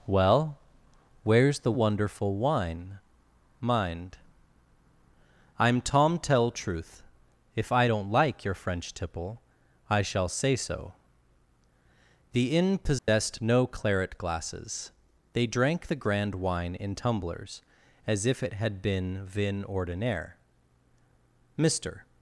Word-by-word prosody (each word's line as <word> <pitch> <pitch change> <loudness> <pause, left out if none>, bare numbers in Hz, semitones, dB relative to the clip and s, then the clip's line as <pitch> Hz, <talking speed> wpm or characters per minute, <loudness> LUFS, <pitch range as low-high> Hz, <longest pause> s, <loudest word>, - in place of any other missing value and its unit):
Well? 105 +10 +4 0.7
Where's 130 +6 +6
the 125 - +1
wonderful 105 -3 0
wine? 100 - -1 0.6
Mind! 95 -7 -1 1.4
I'm 120 +2 +5
Tom 145 +6 +4
Tell 130 -7 +3
Truth; 85 -8 -7 0.5
if 110 +1 -3
I 125 0 +6
don't 105 -4 0
like 135 0 +3
your 100 - -1
French 90 -1 -6
tipple, 95 +8 -9 0.5
I 105 -1 +4
shall 95 -2 -1
say 135 +7 +2
so." 115 - -6 1.4
The 125 +6 +2
inn 190 +3 +4
possessed 110 -6 +1
no 125 +3 +4
claret 95 -3 -1
glasses; 85 -2 -6 0.4
they 120 +1 +2
drank 130 +9 +1
the 170 - -2
grand 100 -5 -1
wine 90 -1 -3
in 100 0 -6
tumblers 95 -5 -4 0.4
as 105 -1 0
if 130 0 +1
it 130 - -4
had 105 -2 -3
been 95 -1 -3
vin 100 0 -3
ordinaire. 95 +4 -4 1.2
Mister. - - 0
105 Hz, 115 wpm, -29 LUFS, 95-125 Hz, 1.4 s, Where's